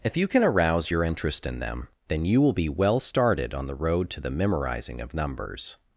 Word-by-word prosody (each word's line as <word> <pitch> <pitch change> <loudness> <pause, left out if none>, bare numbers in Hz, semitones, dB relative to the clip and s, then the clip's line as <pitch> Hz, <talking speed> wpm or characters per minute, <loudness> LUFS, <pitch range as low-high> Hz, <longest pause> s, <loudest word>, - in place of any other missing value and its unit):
If - - -2
you 190 +3 +3
can 255 +3 +4
arouse 85 - +3
your 85 -1 +1
interest 80 -2 -2
in 60 -1 -6
them, - - -7 0.2
then 80 +1 -2
you 110 +10 +4
will 145 -2 +5
be 85 -6 -1
well 100 - +2
started 120 - +2
on 70 0 -6
the 70 - -7
road 85 +5 -1
to - - -6
the - - -5
memorizing 70 -6 -2
of 60 +4 -11
numbers. 75 -5 -5
80 Hz, 220 wpm, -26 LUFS, 70-100 Hz, 0.2 s, will